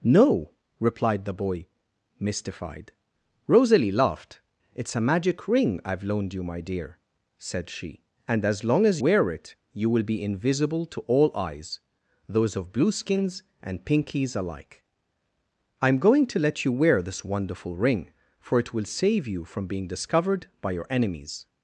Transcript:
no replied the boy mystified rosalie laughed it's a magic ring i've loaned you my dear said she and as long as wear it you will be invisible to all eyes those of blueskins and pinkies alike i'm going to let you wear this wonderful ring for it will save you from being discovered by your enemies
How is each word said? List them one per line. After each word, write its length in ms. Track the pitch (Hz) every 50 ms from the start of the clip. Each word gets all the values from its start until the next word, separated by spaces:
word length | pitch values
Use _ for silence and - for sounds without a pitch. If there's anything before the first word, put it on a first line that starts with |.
| -
no 480 | 117 135 185 262 294 123 90 76 - _ _ _ _ _ _
replied 460 | 113 117 - - 120 113 107 101 98
the 80 | 104 95
boy 340 | 95 101 98 92 87 82 _ _ _ _ _ _ _ _ _ _ _
mystified 720 | 101 101 101 - - 98 92 - 87 82 80 80 - - _ _ _ _ _ _ _ _ _ _ _
rosalie 440 | - 160 226 269 226 233 185 120 98
laughed 500 | 95 113 135 101 78 - - _ - _ _ _ _ _ _ _ _
it's 220 | - 123 - -
a 60 | 117
magic 460 | 110 127 156 180 165 185 175 - -
ring 320 | - 226 262 254 143 92 82 -
i've 180 | 95 95 92 98
loaned 300 | 98 104 104 101 92 92
you 100 | 92 90
my 180 | 90 85 87
dear 360 | 85 92 92 90 78 - - _ _ _ _ _ _ _ _
said 320 | _ - - - 90 85 -
she 320 | - - - 82 - _ _ _ _ _ _
and 160 | - 117 110 98
as 200 | 101 107 101 110
long 220 | 110 123 175 220
as 180 | 214 185
wear 340 | 147 120 156 202 208 143 92
it 240 | 80 76 _ - - _ _ _ _
you 160 | 101 107 113
will 140 | 117 117 107
be 200 | 104 110 95 101
invisible 600 | 104 101 95 104 131 135 139 151 147 160 165 170
to 140 | 165 - -
all 340 | - - 120 139 151 - -
eyes 440 | 107 95 82 73 73 76 - - - _ _ _ _ _ _ _ _ _
those 300 | - 95 110 113 107 -
of 160 | 98 90 92 -
blueskins 680 | 117 156 214 196 - - - 196 196 196 190 180 - _ _ _ _ -
and 220 | - 95 90 _
pinkies 500 | - 147 151 147 - - 143 135 123 -
alike 480 | 107 92 85 78 71 - _ - _ _ _ _ _ _ _ _ _ _ _ _ _ _ _ _ _ _ _ _ _ 131
i'm 160 | 131 135 131
going 260 | 143 202 262 302 285
to 120 | 240 - 196
let 260 | 147 151 151 - -
you 80 | 139 120
wear 300 | 127 156 165 135 98 87
this 200 | 95 92 - -
wonderful 520 | 92 98 101 98 90 95 - - 90 87
ring 340 | 87 107 139 127 92 - - _ _ _ _ _ _
for 180 | _ - 131 123
it 140 | 120 - -
will 120 | 113 104
save 420 | - - - 180 196 226 208 143
you 180 | 117 98 87 80
from 220 | - - 107 98
being 200 | 90 98 95 95
discovered 600 | 87 90 - - - - 165 175 190 196 185 - _ _ _ -
by 80 | 98
your 160 | 92 87 82 -
enemies 560 | 131 127 120 101 87 76 71 73 - - - _ _ _